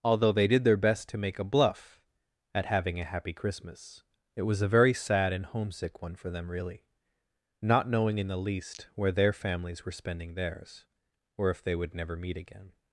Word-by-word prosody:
Although 115 -1 +5
they 105 -1 +5
did 125 +2 +5
their 110 -4 +7
best 110 0 +2
to - - -7
make 100 -2 -4
a - - -1
bluff 140 +9 +2 0.5
at - - 0
having 90 -2 0
a 85 - -5
happy 85 0 -6
Christmas 100 +3 -8 0.4
it - - -2
was 105 -2 0
a 100 - +2
very 120 +4 +8
sad 95 -5 +1
and 95 +1 -5
homesick 105 -6 -6
one 85 0 -9
for 90 -1 -9
them 85 0 -8
really, 90 -7 -8 0.8
not 115 +3 +4
knowing 110 -2 +2
in 100 -1 -2
the 95 - -4
least 95 -1 -6
where 100 -2 +1
their 100 +3 +4
families 90 -4 -5
were 90 - -8
spending 85 -1 -9
theirs, 90 -3 -7 0.5
or 100 -3 +2
if 85 - -3
they 90 - -2
would 85 0 -5
never 85 -1 -6
meet 90 +2 -7
again. 95 +1 -15
95 Hz, 200 wpm, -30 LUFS, 90-105 Hz, 0.8 s, very